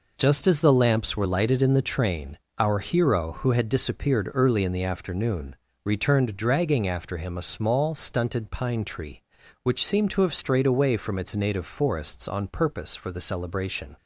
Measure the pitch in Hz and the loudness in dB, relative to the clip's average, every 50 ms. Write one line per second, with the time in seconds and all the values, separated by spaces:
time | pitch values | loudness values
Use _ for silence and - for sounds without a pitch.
0 | _ _ _ - - 139 143 - - 190 170 - - 151 131 127 123 120 110 113 | _ _ _ 2 4 4 4 4 4 2 2 6 6 6 6 8 6 4 4 2
1 | 110 - - 107 101 92 90 92 107 113 131 127 135 131 135 135 131 - - - | 0 -2 -2 0 0 0 2 2 2 2 2 2 4 4 4 2 2 0 0 0
2 | 123 101 87 78 71 69 76 - _ _ _ - 110 104 104 104 - - - 175 | 0 0 0 -2 -6 -10 -14 -16 _ _ _ 0 0 2 2 0 -2 0 0 2
3 | 175 143 107 87 80 82 - - - 131 120 123 113 107 127 127 - - 110 - | 4 4 2 2 0 -4 -8 -2 0 0 2 2 0 0 0 0 0 -2 -2 -2
4 | - 143 135 110 95 - - 131 127 131 117 104 95 92 90 90 92 92 92 - | -2 0 0 0 -2 -2 0 2 2 4 4 2 2 0 0 0 -2 -2 -4 -4
5 | - - 87 92 110 117 101 82 71 67 65 _ _ _ _ _ _ 101 107 101 | -6 -6 -4 -2 -2 -2 -2 -2 -6 -8 -12 _ _ _ _ _ _ -2 -2 0
6 | - - 143 139 131 113 101 98 110 120 131 160 175 147 147 123 101 92 90 85 | 2 2 4 4 2 0 -2 -2 0 0 2 0 2 0 0 0 0 -2 -2 -4
7 | - - 90 80 80 90 87 90 90 - - - 107 107 120 135 147 156 160 - | -6 -6 -8 -6 -6 -6 -6 -4 -2 -4 -2 0 0 0 2 2 0 -2 -2 -4
8 | - - - 127 117 120 - 120 110 - - - 127 123 120 113 104 - - - | -6 -2 0 0 0 0 -2 -4 -4 -6 -6 -4 -4 -2 -2 -2 -4 -6 -6 -8
9 | 80 73 67 - _ _ _ _ - - _ _ _ 127 123 - - - - 208 | -10 -10 -12 -16 _ _ _ _ -20 -20 _ _ _ -2 0 0 0 0 2 0
10 | 214 196 - - 190 170 - - - - 131 131 131 139 123 131 143 139 120 104 | 0 2 2 2 2 2 0 -4 -2 0 2 2 4 2 2 2 2 2 0 -2
11 | - - 98 95 90 - - 104 101 104 101 95 85 - - - 147 131 92 80 | -2 -4 -4 -4 -4 -4 -2 0 0 0 0 -2 -4 -6 -4 -2 -2 0 0 -2
12 | 76 - - - - 95 92 101 101 95 - - 165 143 - - 80 - - - | -4 -8 -8 -8 -8 -6 -4 -4 -6 -6 -2 -2 -2 -2 -2 -6 -8 -8 -8 -8
13 | - 95 90 90 - - 101 90 87 87 87 98 95 92 - - - 71 69 _ | -8 -8 -6 -4 -4 -4 -4 -4 -6 -4 -4 -4 -4 -4 -4 -6 -8 -10 -16 _
14 | _ | _